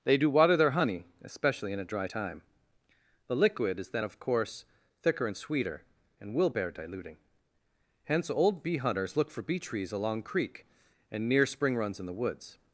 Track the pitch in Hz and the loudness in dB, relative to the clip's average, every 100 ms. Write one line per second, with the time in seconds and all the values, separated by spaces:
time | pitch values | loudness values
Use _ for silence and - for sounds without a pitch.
0 | - 135 151 143 165 170 151 147 139 90 | 4 4 6 6 6 6 4 4 0 -2
1 | - _ - - 143 123 101 101 90 104 | -10 _ -16 -2 -2 0 -4 -4 -4 -4
2 | 95 110 98 80 _ _ _ _ _ _ | -4 -4 -6 -8 _ _ _ _ _ _
3 | _ _ - 127 208 208 107 95 92 117 | _ _ -4 2 2 4 -2 -2 -4 -4
4 | 107 - - 120 107 - - _ _ _ | -4 -6 0 0 0 -8 -18 _ _ _
5 | 165 160 117 98 - 151 95 76 _ _ | -2 0 -4 -6 -4 -2 -2 -6 _ _
6 | _ _ 104 123 180 117 90 85 80 95 | _ _ -4 0 2 0 -4 -6 -10 -10
7 | 85 78 _ _ _ _ _ _ _ _ | -12 -16 _ _ _ _ _ _ _ _
8 | - 156 165 123 185 180 160 165 123 95 | -2 -2 0 2 2 2 -4 -2 0 0
9 | 95 147 147 - 101 180 - 110 92 104 | 0 0 0 -4 -4 -4 -2 -4 -2 -2
10 | 107 110 - 185 107 - _ _ _ _ | -2 -2 -2 -4 -4 -8 _ _ _ _
11 | _ 110 113 135 135 - 139 120 104 95 | _ -4 2 4 4 2 0 0 -2 -4
12 | 90 92 120 76 - - _ | -8 -4 -4 -4 -14 -20 _